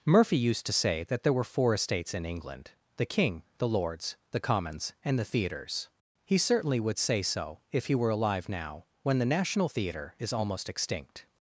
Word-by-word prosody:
Murphy 205 +3 +8
used 120 -3 +1
to - - -1
say 80 0 +3
that 120 +7 -3
there 145 - +4
were 125 -1 +2
Four 120 -1 +2
Estates 90 -3 -1
in 85 - -4
England, 80 -6 -9 0.3
the - - +1
King, 80 - +1 0.2
the 125 - +2
Lords, 85 -7 -2 0.2
the - - -1
Commons, - - -1
and 135 -3 +2
the 110 - -1
Theatres. 100 -6 -3 0.4
He 190 0 +4
certainly 165 - +3
would 110 -1 -1
say 115 -6 +3
so, 90 - -2
if - - 0
he - - +1
were 120 -4 +3
alive 105 -4 0
now, 80 -4 -7 0.2
when 135 -2 +3
the 120 - +2
national 180 - +2
theatre 85 - -5
is - - -4
almost 100 -4 -2
extinct. - - -4
110 Hz, 195 wpm, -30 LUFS, 90-135 Hz, 0.4 s, Murphy